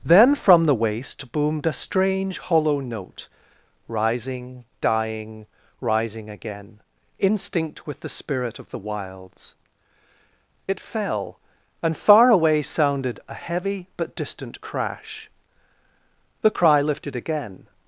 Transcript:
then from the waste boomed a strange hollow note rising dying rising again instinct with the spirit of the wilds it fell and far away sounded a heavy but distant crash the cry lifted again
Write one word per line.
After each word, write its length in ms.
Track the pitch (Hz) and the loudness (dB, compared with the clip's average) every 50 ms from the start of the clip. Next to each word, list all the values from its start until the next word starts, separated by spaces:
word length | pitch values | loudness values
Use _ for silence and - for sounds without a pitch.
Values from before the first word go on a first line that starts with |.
| - | 6
then 300 | 135 165 190 233 269 285 | 8 8 8 8 6 4
from 300 | - - - 180 165 165 | 2 6 6 6 8 8
the 100 | 156 135 | 2 2
waste 560 | 107 113 110 107 117 135 - - - 131 123 | 2 2 0 0 -4 -6 -10 -10 -12 -14 -6
boomed 360 | - 151 147 151 156 156 139 | -2 -2 0 0 -2 -2 -2
a 60 | 165 143 | -4 -4
strange 680 | - - - - 190 190 190 190 190 190 190 180 - | -4 -10 -4 0 0 0 2 0 -2 -4 -4 -6 -8
hollow 400 | - - 170 160 151 147 147 143 | -4 2 2 2 4 2 0 0
note 480 | 135 123 117 104 92 - - - - _ _ _ _ _ _ _ _ _ _ _ _ | -2 -4 -6 -6 -6 -8 -14 -18 -18 _ _ _ _ _ _ _ _ _ _ _ _
rising 760 | - 117 107 107 113 117 120 110 131 127 127 123 127 127 127 117 _ _ _ | -6 -2 0 2 2 0 0 -4 -6 -8 -8 -8 -12 -14 -16 -18 _ _ _
dying 640 | - 127 113 110 110 110 110 110 110 110 110 110 110 _ _ _ _ _ _ _ | 0 2 2 2 0 -2 -4 -6 -8 -10 -12 -14 -16 _ _ _ _ _ _ _
rising 500 | 135 120 110 110 113 113 104 113 107 107 | 0 0 2 2 0 -2 -6 -8 -10 -10
again 500 | 104 95 - 110 101 101 101 101 104 107 _ _ _ _ _ _ _ _ | -12 -10 -8 -8 -8 -8 -10 -16 -18 -20 _ _ _ _ _ _ _ _
instinct 640 | 208 190 220 196 - - - 175 165 151 147 - - | 0 0 0 0 -2 -2 -2 -2 -2 -2 -8 -10 -10
with 140 | - 139 _ | -10 -10 _
the 100 | - 151 | -8 -8
spirit 480 | - - - - 135 131 127 117 107 | -8 -8 -4 -4 -4 -2 -2 -4 -6
of 140 | - 110 _ | -10 -12 _
the 80 | - 113 | -10 -8
wilds 760 | 95 104 104 104 98 95 95 95 92 92 _ - - - _ _ _ _ _ _ _ _ _ _ _ _ _ _ _ _ _ _ _ _ _ _ _ | -6 -6 -6 -4 -6 -8 -10 -12 -16 -18 _ -20 -20 -20 _ _ _ _ _ _ _ _ _ _ _ _ _ _ _ _ _ _ _ _ _ _ _
it 120 | - 190 190 | -6 -6 -6
fell 580 | - - - 220 208 175 117 104 98 98 98 _ _ _ _ _ _ _ _ _ - | -6 -8 -6 -4 -2 -2 -2 -4 -4 -6 -12 _ _ _ _ _ _ _ _ _ -2
and 140 | 160 160 | -2 -2
far 320 | - - - 202 220 240 254 | 0 8 8 8 10 10 6
away 320 | 233 - 160 156 156 151 | 6 6 6 4 2 2
sounded 580 | 143 - - - 151 143 143 139 131 127 110 - - - | 0 -2 0 0 2 2 2 0 -2 -4 -6 -6 -12 -14
a 40 | 120 | -14
heavy 520 | - - - 170 180 175 196 202 196 175 _ _ | -12 -6 -4 -4 -2 -2 -4 -6 -6 -10 _ _
but 180 | - 170 139 _ | -6 -6 -6 _
distant 480 | - 147 - - - 135 117 - - | -8 -6 -6 -6 -8 -10 -10 -10 -12
crash 680 | - - - 135 117 101 104 - - - - - - _ _ _ _ _ _ _ _ _ _ _ _ _ _ _ _ _ _ _ _ _ _ _ - | -12 -6 -2 -2 -2 -2 -4 -8 -12 -16 -16 -16 -16 _ _ _ _ _ _ _ _ _ _ _ _ _ _ _ _ _ _ _ _ _ _ _ 0
the 80 | 214 | 0
cry 300 | 214 - 180 160 151 143 | 2 4 4 4 4 4
lifted 340 | 143 151 143 - - 147 120 | 2 0 -2 -4 -6 -6 -8
again 500 | 123 - - 156 151 127 101 95 - - _ _ _ _ | -6 -4 -2 -4 -4 -4 -8 -12 -14 -18 _ _ _ _